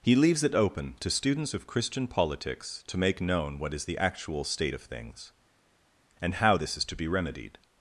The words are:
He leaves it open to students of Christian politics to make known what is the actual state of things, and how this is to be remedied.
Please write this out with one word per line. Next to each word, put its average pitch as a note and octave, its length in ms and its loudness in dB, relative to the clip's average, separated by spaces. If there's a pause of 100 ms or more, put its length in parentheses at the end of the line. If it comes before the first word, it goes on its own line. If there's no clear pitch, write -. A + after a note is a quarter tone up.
He A#2+ 120 8
leaves D3+ 280 6
it D3 120 2
open D2 440 2
to F2+ 120 -4
students C#3+ 420 -2
of - 140 -8
Christian B2 400 -2
politics - 800 -2
to - 100 -4
make F#2 240 2
known D#2+ 380 -2
what D2+ 140 -4
is D2 120 -6
the E2 140 -6
actual D#2+ 440 -2
state C#2+ 300 -2
of C2 100 -8
things, - 520 -14 (880)
and E2+ 140 0
how A2 200 6
this D#2 240 0
is - 80 -4
to - 100 -8
be D#2+ 120 -2
remedied. C#2+ 500 -4 (220)